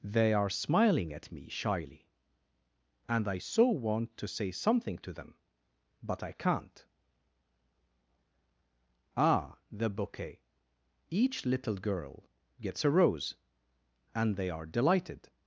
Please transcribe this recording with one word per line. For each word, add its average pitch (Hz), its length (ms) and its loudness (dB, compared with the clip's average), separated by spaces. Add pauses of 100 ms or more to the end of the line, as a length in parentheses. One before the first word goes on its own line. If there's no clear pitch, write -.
They 110 300 4
are 101 160 2
smiling 156 640 2
at - 180 -12
me 73 180 -12
shyly 82 580 -4 (1040)
and 113 180 2
I 95 120 -2
so - 260 4
want 113 520 0
to 101 100 -6
say 95 240 -4
something 214 480 0
to 92 120 -10
them. 73 220 -12 (680)
But 107 200 -4
I 90 100 -6
can't. - 540 -2 (2250)
Ah, 113 400 2 (140)
the 107 180 -2
bouquet! 98 520 -6 (680)
Each 233 360 0
little 123 300 0
girl 92 480 -4 (360)
gets 104 240 -6
a 147 60 4
rose 139 460 2 (800)
and 113 220 0
they 92 140 -2
are 80 160 -6
delighted. 120 640 0 (160)